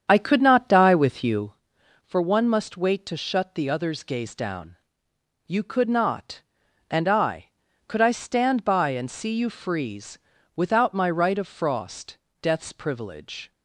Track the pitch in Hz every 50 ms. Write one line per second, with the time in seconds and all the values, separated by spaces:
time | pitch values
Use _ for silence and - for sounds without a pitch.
0 | _ - 196 214 214 - 294 254 269 269 254 240 - _ 196 185 185 185 185 165
1 | 143 127 - - - 117 110 104 104 101 _ _ _ _ _ _ _ _ _ _
2 | _ _ - 180 170 170 202 220 233 233 226 214 - - - 180 180 185 196 196
3 | _ - 170 147 - - - 190 185 _ _ - 147 135 147 160 170 165 156 127
4 | - - 139 120 117 110 - - 120 101 95 90 80 85 90 _ _ _ _ _
5 | _ _ _ _ _ _ _ _ _ - 165 208 214 - - 247 247 226 240 233
6 | 226 165 117 - _ - - - _ _ _ _ _ _ _ _ _ _ 156 160
7 | 165 185 208 220 175 120 87 80 - _ _ _ _ _ _ _ _ - - 220
8 | 226 240 233 - - - - 240 247 262 269 233 - 214 190 185 165 143 131 123
9 | 123 135 - - - 220 226 226 240 233 - - - 185 175 160 139 113 101 101
10 | - - - _ _ _ _ _ _ _ _ - 180 175 220 226 247 208 - 196
11 | 185 180 165 170 170 185 196 202 190 - - - 170 151 131 113 95 - - -
12 | - - - _ _ _ _ _ - 165 160 156 - - - - - 156 135 117
13 | 113 98 80 76 76 - - - - _ _ _